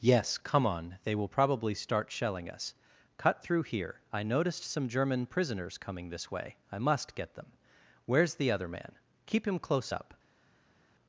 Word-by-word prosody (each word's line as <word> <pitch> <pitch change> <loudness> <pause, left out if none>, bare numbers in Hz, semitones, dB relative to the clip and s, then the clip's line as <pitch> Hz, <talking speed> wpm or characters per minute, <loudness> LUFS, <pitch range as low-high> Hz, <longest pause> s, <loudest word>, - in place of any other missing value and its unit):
"Yes, 120 -2 +6
come 145 -4 +4
on, 85 -3 -2
they 110 - 0
will 105 -1 0
probably 130 -4 +3
start 110 +1 -1
shelling 95 -8 -2
us. - - -6 0.4
Cut - - +3
through 170 -1 +2
here. 110 - -4
I 105 -1 -1
noticed 165 +10 +1
some 145 -4 -1
German 130 0 +1
prisoners 115 - -2
coming 90 -3 -8
this 85 0 -7
way. - - -6 0.2
I - - -6
must - - +2
get - - -7
them. - - -14 0.6
Where's 155 +6 +5
the 135 -3 +2
other 95 -6 +1
man? 85 0 -10 0.3
Keep 220 0 +1
him 190 -3 +1
close 135 -8 0
up." - - -6
120 Hz, 175 wpm, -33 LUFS, 100-140 Hz, 0.6 s, Yes